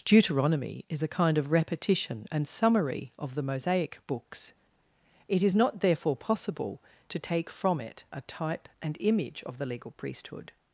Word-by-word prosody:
Deuteronomy 155 - +5
is 155 -1 -3
a - - +2
kind 165 -1 +3
of 150 -1 0
repetition 165 - +2
and 150 -2 -1
summary 205 - +2
of 135 -3 -7
the 150 - -1
Mosaic 150 +6 -1
books: 130 -5 -6 0.7
it 190 -1 +2
is 200 -1 +5
not 220 -1 +4
therefore 165 -5 +3
possible 220 - -3 0.3
to - - -3
take 170 -1 -2
from 180 -6 0
it 110 - -12
a 140 - -9
type 160 +4 -5
and 155 -1 -4
image 210 -6 +1
of 125 - -9
the 140 - -4
legal 120 -2 -8
priesthood. 65 -1 -9
160 Hz, 160 wpm, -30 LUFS, 140-185 Hz, 0.7 s, Deuteronomy